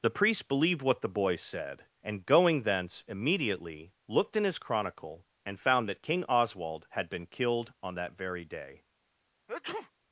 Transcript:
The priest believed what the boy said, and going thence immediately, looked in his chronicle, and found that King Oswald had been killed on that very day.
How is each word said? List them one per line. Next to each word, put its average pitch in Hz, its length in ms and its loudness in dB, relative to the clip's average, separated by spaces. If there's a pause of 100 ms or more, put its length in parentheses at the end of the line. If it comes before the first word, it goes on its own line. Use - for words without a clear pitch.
The 117 80 4
priest 214 380 0
believed 147 340 2
what 131 200 2
the 98 180 -2
boy 95 160 4
said, 73 500 -8 (200)
and 101 200 -6
going 160 380 6
thence 95 460 -2
immediately, 98 800 -4 (160)
looked 170 300 0
in 208 80 0
his 185 120 -2
chronicle, 92 720 -4 (180)
and 98 140 -8
found 123 300 4
that - 140 -6
King 175 260 -2
Oswald 95 640 0
had 90 180 -4
been 87 180 -8
killed 120 460 -2 (100)
on 92 120 -8
that 87 220 -6
very 90 280 -6
day. 73 400 -12 (1300)